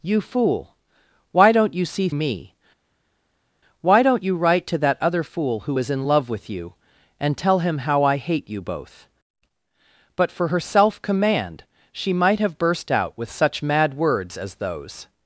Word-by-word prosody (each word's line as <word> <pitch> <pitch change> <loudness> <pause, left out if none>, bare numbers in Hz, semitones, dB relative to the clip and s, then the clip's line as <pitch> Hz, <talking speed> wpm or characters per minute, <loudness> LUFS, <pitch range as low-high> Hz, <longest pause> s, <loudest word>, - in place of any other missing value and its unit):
"You 210 +5 +1
fool, 250 - -2 0.6
why 195 +4 +8
don't 220 -2 +3
you 180 +1 -2
see 185 +3 -2
me? 145 - -5 1.3
Why 200 +7 +6
don't 255 -5 +3
you 190 -1 -1
write 170 +1 +2
to 165 - -2
that 140 -2 0
other 170 0 0
fool 130 -10 -4
who 140 -3 -3
is 130 +1 -2
in 135 -1 -3
love 145 -3 +2
with 110 -2 -8
you, 90 -4 -9 0.5
and 145 0 -1
tell 190 0 +2
him 170 -4 -2
how 145 +1 +1
I 140 0 +3
hate 155 0 -4
you 105 -2 -8
both?" 90 - -11 1.1
But 180 -1 +1
for 175 -2 -3
her 180 +2 0
self 205 +4 +3
command, 195 - -1 0.3
she 190 - -3
might 185 +4 +3
have 205 -7 -2
burst 170 0 -1
out - - -1
with 115 0 -8
such 155 -1 0
mad 150 0 +2
words 135 - -2
as 95 -1 -9
those. - - -9
165 Hz, 175 wpm, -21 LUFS, 140-190 Hz, 1.3 s, why